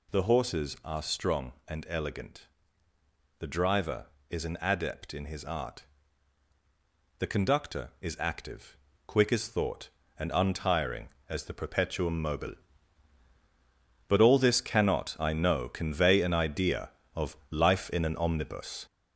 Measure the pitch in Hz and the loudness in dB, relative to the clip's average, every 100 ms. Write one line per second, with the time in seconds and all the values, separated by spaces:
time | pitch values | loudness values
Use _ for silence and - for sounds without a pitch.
0 | _ 98 95 123 120 82 73 - - 78 | _ -2 4 4 4 -4 -4 -8 -8 -6
1 | - - 92 76 64 - - 80 76 82 | -6 -4 0 0 -4 -16 -10 -10 -6 -6
2 | 76 69 - - - _ _ _ _ _ | -6 -8 -14 -18 -20 _ _ _ _ _
3 | _ _ _ _ 78 82 90 101 80 58 | _ _ _ _ -6 0 2 2 0 -6
4 | - _ _ 85 80 80 90 95 80 - | -10 _ _ -6 -4 -4 -2 -2 -2 -6
5 | - 73 71 76 71 78 69 - - _ | -12 -10 -10 -10 -8 -6 -8 -12 -20 _
6 | _ _ _ _ _ _ _ _ _ _ | _ _ _ _ _ _ _ _ _ _
7 | _ _ 92 104 98 147 - 73 62 _ | _ _ -4 0 2 0 -2 -10 -10 _
8 | 87 76 82 - 69 55 - - _ _ | -8 -4 -6 -6 -12 -14 -18 -20 _ _
9 | - 107 104 113 - - 69 - - _ | -2 2 4 2 -2 -2 -4 -6 -16 _
10 | _ - 80 73 95 90 98 85 67 57 | _ -8 -2 2 2 0 0 2 0 -6
11 | 55 _ _ 80 - - 78 - 90 - | -12 _ _ -8 -6 -8 -4 0 -2 0
12 | 87 82 78 71 67 - _ _ _ _ | -2 0 -2 -4 -8 -12 _ _ _ _
13 | _ _ _ _ _ _ _ _ _ _ | _ _ _ _ _ _ _ _ _ _
14 | _ 101 113 131 127 - - 110 101 73 | _ 6 8 8 6 2 2 2 4 2
15 | - - 78 78 87 73 62 - 80 76 | -2 -4 -2 2 2 2 -2 -4 -4 4
16 | 90 98 90 85 80 73 90 58 50 _ | 6 6 4 0 0 0 0 0 -6 _
17 | _ - 73 - _ 78 82 95 - 85 | _ -6 -6 -6 _ 2 4 4 0 -2
18 | 80 78 85 80 76 50 - - - _ | -2 0 0 0 -4 -8 -10 -14 -16 _
19 | _ | _